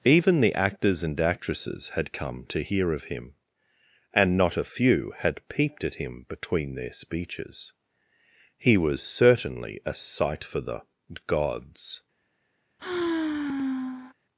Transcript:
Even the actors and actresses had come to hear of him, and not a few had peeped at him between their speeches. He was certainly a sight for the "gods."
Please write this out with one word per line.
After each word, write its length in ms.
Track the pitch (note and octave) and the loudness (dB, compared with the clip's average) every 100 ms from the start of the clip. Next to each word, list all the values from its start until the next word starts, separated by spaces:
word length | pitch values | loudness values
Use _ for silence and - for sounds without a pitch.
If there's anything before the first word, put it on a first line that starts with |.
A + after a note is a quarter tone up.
Even 380 | B2 D#3+ F3+ E3+ | 6 6 6 4
the 120 | A2 | 4
actors 480 | - G2 - G#2 E2+ | 4 -2 2 2 2
and 160 | D#2+ D2 | -2 2
actresses 680 | E2 F2 - D2+ - - - | 0 0 -4 -4 -6 -8 -6
had 220 | - D2+ | -4 -4
come 360 | - C#2+ B1 A#1+ | -6 -8 -8 -6
to 140 | D#2+ | -6
hear 320 | C#2+ G2 F2+ | -2 0 0
of 120 | D2 | -2
him, 300 | - A#1+ B1 _ _ _ _ _ _ _ _ | -6 -10 -10 _ _ _ _ _ _ _ _
and 240 | G#2+ F#2+ F#2 | 2 4 6
not 200 | F2 E2+ | 4 2
a 80 | |
few 500 | - - B2+ E2+ G#1 - | -6 2 4 4 0 -2
had 300 | F2 D2 _ | -2 -2 _
peeped 360 | - D3 - | -2 -2 -2
at 120 | D2+ - | -6 -4
him 300 | C#2 B1 C2 | -8 -8 -12
between 460 | - - F2 C#2+ | -12 -2 -2 -2
their 180 | C2 B1 | -8 -10
speeches. 800 | - - E2 F2 - - - - _ _ _ _ _ _ _ _ _ | -10 -8 -8 -8 -10 -12 -12 -14 _ _ _ _ _ _ _ _ _
He 180 | B2 G#2 | 4 6
was 260 | D#2 C#2 | 4 0
certainly 760 | - - A#2+ A#2+ D2 B1 A1+ G#1 D2+ | -4 6 6 6 0 -8 -10 -8 -8
a 80 | |
sight 500 | - - - D2 D2+ | -6 -6 -2 -2 -2
for 160 | - D#2 | -6 -6
the 220 | B1 A1+ _ _ _ E2 - | -6 -10 _ _ _ -16 -2
"gods." 760 | D2+ D2 A#1+ C2+ - - - _ _ _ _ _ _ _ _ F#4 F4+ E4+ E4 D#4 D4+ C#4+ C#4 C4+ C4 B3+ B3+ B3+ _ _ | -2 0 -4 -12 -18 -14 -16 _ _ _ _ _ _ _ _ -6 -2 0 0 -2 -4 -4 -2 -2 -4 -6 -10 -16 _ _